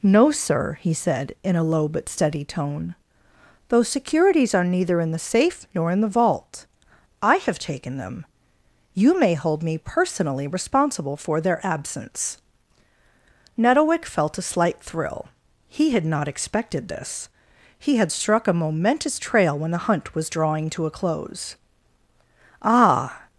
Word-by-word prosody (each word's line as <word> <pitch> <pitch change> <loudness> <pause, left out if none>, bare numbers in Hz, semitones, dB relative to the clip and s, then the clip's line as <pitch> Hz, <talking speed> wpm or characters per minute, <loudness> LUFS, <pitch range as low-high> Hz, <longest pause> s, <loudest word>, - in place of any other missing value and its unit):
"No, 215 +8 +7
sir," 300 +1 -1
he 175 -4 0
said, 135 -3 -3
in 190 -1 +1
a 165 - +1
low 160 -1 +1
but 150 - -6
steady 155 -3 -1
tone; 145 - -6 0.7
"those 235 -1 +4
securities 310 - +3
are 180 - +4
neither 180 -1 +1
in 165 -1 -1
the 165 - -4
safe 245 - +1
nor 170 -1 0
in 190 +4 +2
the 220 - +2
vault. 235 +3 0 0.6
I - - +6
have 370 - -2
taken 135 -5 -8
them. 130 - -10 0.7
You 275 - +5
may 180 - +4
hold 155 0 -2
me 160 -1 -3
personally 160 - -2
responsible 185 - -1
for 155 +1 -2
their 170 0 -1
absence." 155 -2 -4 1.2
Nettlewick 300 +8 +4
felt 150 +2 -2
a 190 - -5
slight 170 -1 0
thrill. - - -7 0.4
He 305 0 +1
had 215 -9 +1
not 150 -2 -1
expected 215 - -4
this. - - -8 0.5
He 290 -4 +1
had 195 -8 +2
struck 215 +6 +1
a 195 - +5
momentous 175 - 0
trail 175 - +3
when 160 +2 -4
the 175 - -3
hunt 210 -9 -1
was 160 0 -3
drawing 155 -1 -1
to 160 0 -4
a - - -3
close. 165 0 -6 1.0
"Ah!" - - +4
175 Hz, 150 wpm, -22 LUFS, 155-235 Hz, 1.2 s, No